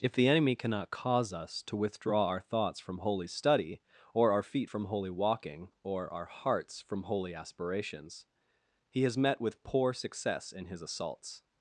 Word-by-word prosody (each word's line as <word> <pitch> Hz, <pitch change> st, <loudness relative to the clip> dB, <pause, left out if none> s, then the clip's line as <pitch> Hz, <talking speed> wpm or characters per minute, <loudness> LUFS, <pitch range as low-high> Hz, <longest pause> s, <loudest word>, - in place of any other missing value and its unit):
If 125 Hz, -2 st, +1 dB
the 125 Hz, 0 st, +7 dB
enemy 140 Hz, -3 st, +7 dB
cannot 105 Hz, -5 st, -2 dB
cause 125 Hz, -4 st, +1 dB
us 85 Hz, -2 st, -6 dB
to -, -, -4 dB
withdraw 105 Hz, 0 st, +2 dB
our 95 Hz, 0 st, -1 dB
thoughts 110 Hz, +3 st, -1 dB
from 95 Hz, -1 st, -8 dB
holy 95 Hz, -2 st, -1 dB
study, -, -, +2 dB, 0.3 s
or 115 Hz, 0 st, +7 dB
our 100 Hz, 0 st, +4 dB
feet 135 Hz, +6 st, -3 dB
from 105 Hz, 0 st, -4 dB
holy 100 Hz, -2 st, -2 dB
walking, 90 Hz, -3 st, -1 dB
or 95 Hz, -2 st, -4 dB
our 85 Hz, 0 st, -6 dB
hearts -, -, -2 dB
from 100 Hz, -2 st, -5 dB
holy 95 Hz, -3 st, -2 dB
aspirations, 90 Hz, +4 st, -6 dB, 0.6 s
he 130 Hz, -, +1 dB
has 130 Hz, -2 st, +3 dB
met 135 Hz, -2 st, +4 dB
with 110 Hz, -2 st, -3 dB
poor 130 Hz, -2 st, +2 dB
success 125 Hz, -, -4 dB
in 90 Hz, 0 st, -11 dB
his 85 Hz, -2 st, -10 dB
assaults. 80 Hz, -, -7 dB
105 Hz, 175 wpm, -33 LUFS, 95-120 Hz, 0.6 s, the